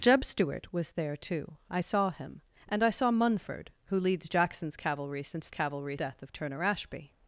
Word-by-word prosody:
Jeb 260 +2 +8
Stuart 165 -9 +1
was 170 -2 -2
there, 150 -4 -3
too. 155 0 -5
I 180 - 0
saw 195 +2 +4
him. 145 -5 -11 0.3
And 210 +2 +1
I 230 - +7
saw 245 +2 +4
Munford, 230 -4 +1 0.2
who 195 -1 +2
leads 185 -4 +1
Jackson's 175 -3 +1
cavalry 140 -2 -3
since 160 +2 -5
cavalry 140 -2 -3
death 135 -3 -5
of 135 - -16
Turner 150 +2 -5
Ashby. 190 -7 -2
170 Hz, 180 wpm, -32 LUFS, 145-195 Hz, 0.3 s, Jeb